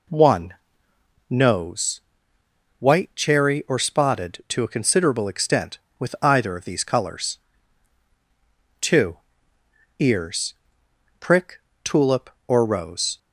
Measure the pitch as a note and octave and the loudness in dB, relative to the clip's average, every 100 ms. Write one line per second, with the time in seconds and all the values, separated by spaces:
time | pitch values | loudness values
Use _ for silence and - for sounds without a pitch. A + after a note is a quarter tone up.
0 | _ D#3 D3+ F#2+ E2+ - _ _ _ _ | _ 4 6 6 -4 -16 _ _ _ _
1 | _ _ _ B2+ C3 G2 E2+ F2+ - - | _ _ _ 4 4 4 -2 -8 -8 -8
2 | _ _ _ _ _ _ _ _ B2 E3 | _ _ _ _ _ _ _ _ 2 2
3 | - - - D3 C#3+ C#3+ - B2+ - - | 0 -6 0 2 2 -2 -4 -4 -2 0
4 | C#3+ G#2+ F2 - _ - A2+ A#2 G#2+ F#3 | 0 0 -6 -12 _ -4 -4 -4 0 2
5 | F3 A#2 G2+ - - C3+ E2 - _ _ | 2 0 -4 -6 -2 -2 -4 -16 _ _
6 | B2+ - D3 C3+ A2 F2+ - F2+ - B2 | -10 0 2 2 0 -8 -10 -10 -2 -2
7 | F2+ E2+ - - _ _ _ _ _ _ | -4 -10 -10 -12 _ _ _ _ _ _
8 | _ _ _ _ _ _ _ _ - E3 | _ _ _ _ _ _ _ _ 0 2
9 | F#2 D#2+ _ _ _ _ _ _ _ _ | 0 -8 _ _ _ _ _ _ _ _
10 | C3+ G2+ E2+ - - _ _ _ _ _ | 0 0 -4 -8 -10 _ _ _ _ _
11 | _ _ - F3+ - - _ _ - D#3+ | _ _ 0 0 0 -20 _ _ -2 0
12 | C3+ C3 - _ - B2 A2+ G2 E2 F2 | 0 -2 -4 _ 0 0 0 -4 -6 -8
13 | - - _ | -8 -10 _